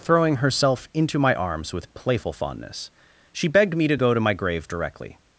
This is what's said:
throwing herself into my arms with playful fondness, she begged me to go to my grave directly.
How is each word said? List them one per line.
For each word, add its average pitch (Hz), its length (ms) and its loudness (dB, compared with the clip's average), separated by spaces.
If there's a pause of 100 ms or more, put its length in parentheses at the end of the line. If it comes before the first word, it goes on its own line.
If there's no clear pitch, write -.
throwing 165 360 2
herself 131 560 0
into 156 240 0
my 135 160 4
arms 80 380 -4
with - 220 -10
playful 110 400 -2
fondness, - 580 -10 (400)
she - 160 -4
begged 170 300 4
me 156 100 2
to 147 80 2
go 123 200 2
to 117 60 2
my 107 140 2
grave 85 320 -4
directly. - 520 -8 (200)